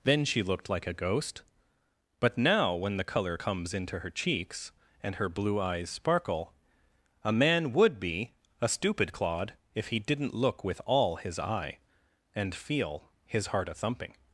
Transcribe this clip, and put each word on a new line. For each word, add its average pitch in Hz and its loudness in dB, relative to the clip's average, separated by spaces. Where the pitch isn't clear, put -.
Then 147 6
she 123 2
looked 92 0
like 90 0
a 90 -2
ghost, - -2
but - 2
now 139 4
when 98 0
the 95 0
color 90 0
comes 90 -4
into 92 -4
her - -8
cheeks, - -4
and 98 -6
her 98 -2
blue 104 0
eyes 87 -2
sparkle, 104 -2
a 107 2
man 151 4
would 156 4
be 92 -4
a 117 2
stupid - 0
clod 87 -2
if 110 -4
he 113 0
didn't 143 -2
look 117 0
with 90 -2
all 117 2
his 87 -6
eye 85 -4
and 101 -2
feel 90 -4
his 107 -2
heart 90 0
a 80 -10
thumping. - -4